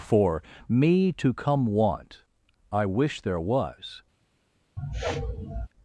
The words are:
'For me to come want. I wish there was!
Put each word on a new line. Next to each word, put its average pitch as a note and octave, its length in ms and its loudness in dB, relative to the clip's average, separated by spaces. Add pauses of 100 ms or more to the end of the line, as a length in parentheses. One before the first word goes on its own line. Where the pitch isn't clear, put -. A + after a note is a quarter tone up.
'For F#2 400 2 (260)
me F3 460 4
to C3 200 0
come C#3 340 0
want. G#2 560 0 (480)
I G#2 140 0
wish A#2 360 -2
there F2+ 180 -2
was! F#2+ 640 -4 (1800)